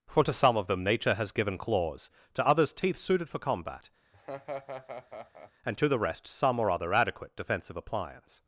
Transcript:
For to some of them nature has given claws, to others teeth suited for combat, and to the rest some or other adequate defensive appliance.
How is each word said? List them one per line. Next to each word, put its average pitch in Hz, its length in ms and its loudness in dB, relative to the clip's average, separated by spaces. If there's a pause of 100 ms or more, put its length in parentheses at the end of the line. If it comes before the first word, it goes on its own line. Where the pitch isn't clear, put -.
For - 160 4
to 139 100 2
some 123 240 6
of 98 100 0
them 92 160 0
nature 110 320 2
has 101 160 -4
given 101 260 0
claws, 85 520 -2 (240)
to 127 140 2
others 147 280 4
teeth 190 240 -2
suited 175 320 0
for 143 100 -8
combat, 80 500 -4 (1700)
and 110 140 -4
to 147 100 2
the 139 100 2
rest 87 280 0
some 123 340 0
or 107 100 4
other 85 240 0
adequate - 420 0
defensive - 400 -6
appliance. 85 720 -8